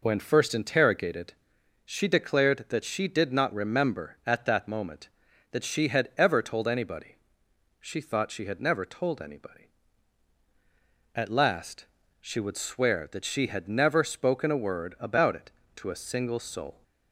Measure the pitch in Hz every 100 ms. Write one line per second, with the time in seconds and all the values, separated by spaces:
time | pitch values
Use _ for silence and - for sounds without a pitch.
0 | 113 104 - 151 - 113 104 160 139 98
1 | 90 85 87 _ _ _ _ _ - -
2 | 202 - - 143 139 139 117 113 - -
3 | 190 151 156 135 131 104 104 123 139 90
4 | 78 - - 120 - 107 - 107 95 76
5 | - _ _ _ _ 127 - - 151 139
6 | 123 - 185 139 - 113 113 123 98 80
7 | - _ _ _ _ _ _ _ - 160
8 | - 107 107 - 101 95 139 139 92 -
9 | 180 151 73 73 - - _ _ _ _
10 | _ _ _ _ _ _ _ _ _ _
11 | _ - 101 117 139 85 - - - _
12 | _ _ - 117 101 - - - 123 92
13 | 76 98 - - 113 98 87 113 151 156
14 | - - 131 131 156 147 104 90 87 -
15 | 117 120 151 82 - _ _ - 101 85
16 | - 123 123 117 - - 71 - _ _
17 | _